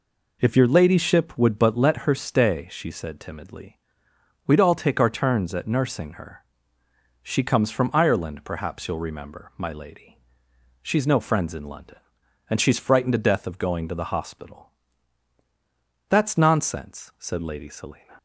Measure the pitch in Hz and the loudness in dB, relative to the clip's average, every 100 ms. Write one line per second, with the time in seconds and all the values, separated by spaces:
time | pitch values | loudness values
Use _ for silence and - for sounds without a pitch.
0 | _ _ _ _ 123 131 123 156 180 185 | _ _ _ _ 2 6 6 6 6 4
1 | - 170 165 - 120 107 113 117 139 - | 4 0 0 2 2 4 2 4 0 2
2 | - 135 - 135 113 78 80 - 85 - | -2 -2 0 2 2 0 -6 -12 -12 -8
3 | 82 76 - 78 - 85 - _ _ _ | -10 -10 -14 -14 -16 -16 -18 _ _ _
4 | _ _ _ _ - 156 185 170 151 - | _ _ _ _ 2 4 4 2 0 2
5 | 117 - 135 120 87 87 101 123 127 - | 0 2 0 0 -2 -4 -4 -4 -4 -6
6 | 78 80 - - _ _ _ _ _ _ | -10 -12 -16 -18 _ _ _ _ _ _
7 | _ _ - - 127 120 107 - 123 151 | _ _ -4 -4 2 2 0 0 0 2
8 | 165 110 80 73 - 85 87 - - 82 | 2 2 -2 -10 -10 -8 -8 -8 -8 -6
9 | 82 76 73 76 - - 85 76 76 - | -6 -8 -12 -16 -20 -10 -8 -8 -14 -18
10 | - _ _ _ _ _ _ _ - 160 | -20 _ _ _ _ _ _ _ -4 -2
11 | 135 135 - 107 82 82 73 69 - - | 2 0 2 0 0 -6 -12 -16 -18 -20
12 | _ _ _ _ _ - - 117 - 131 | _ _ _ _ _ 0 2 0 2 2
13 | 127 120 107 98 - 92 92 85 82 85 | 2 0 2 0 -4 -4 -2 -2 -4 -6
14 | 82 82 - - 85 - _ _ _ _ | -4 -6 -6 -16 -20 -20 _ _ _ _
15 | _ _ _ _ _ _ _ _ _ _ | _ _ _ _ _ _ _ _ _ _
16 | _ 196 214 - 156 160 - - 65 - | _ 2 2 2 4 4 0 -8 -12 -20
17 | - _ - 87 82 76 73 - 73 - | -20 _ -8 -6 -6 -8 -12 -16 -16 -18
18 | _ - | _ -20